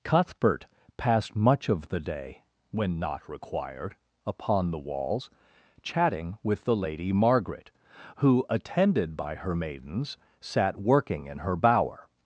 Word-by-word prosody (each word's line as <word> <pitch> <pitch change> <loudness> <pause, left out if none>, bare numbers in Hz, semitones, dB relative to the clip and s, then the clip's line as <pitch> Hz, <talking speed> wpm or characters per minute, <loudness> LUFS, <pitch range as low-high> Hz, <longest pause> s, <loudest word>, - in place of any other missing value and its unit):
Cuthbert 170 +2 +2 0.3
passed 115 -2 +1
much 125 +6 +4
of 80 -8 0
the 90 - -2
day, 65 -3 -8 0.3
when 100 -6 -1
not 90 - -5
required - - -7 0.3
upon 95 -5 0
the 80 - -5
walls, 70 -2 -4 0.5
chatting 85 +5 0
with 105 -2 -1
the 120 - +3
Lady 90 -2 -3
Margaret, 115 +5 +3 0.5
who, 130 -3 +5
attended 145 - +2
by 75 0 -6
her 90 +1 -4
maidens, 80 - -5 0.2
sat 95 -1 0
working 100 - +2
in 70 0 -10
her 90 +3 -2
bower. 115 +7 +3
95 Hz, 130 wpm, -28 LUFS, 80-115 Hz, 0.5 s, who